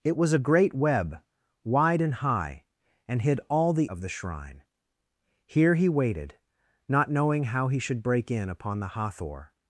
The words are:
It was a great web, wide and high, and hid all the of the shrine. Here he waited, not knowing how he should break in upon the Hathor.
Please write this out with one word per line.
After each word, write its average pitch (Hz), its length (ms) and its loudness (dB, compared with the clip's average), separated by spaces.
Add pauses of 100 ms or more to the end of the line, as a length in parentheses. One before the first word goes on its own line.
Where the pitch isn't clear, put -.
It 160 140 0
was 165 160 4
a 156 60 4
great 156 340 4
web, 120 460 0 (440)
wide 156 380 2
and 156 140 0
high, 92 500 -4 (420)
and 120 140 -2
hid 143 300 2
all 165 240 2
the 156 140 2
of 90 160 -8
the 92 80 -8
shrine. 71 540 -10 (840)
Here 165 280 4
he 180 140 4
waited, 117 460 0 (520)
not 139 240 2
knowing 147 340 0
how 131 240 -2
he 131 100 0
should 120 240 -4
break 123 280 0
in 104 180 -2
upon 101 300 -6
the 98 100 -6
Hathor. 82 640 -8 (160)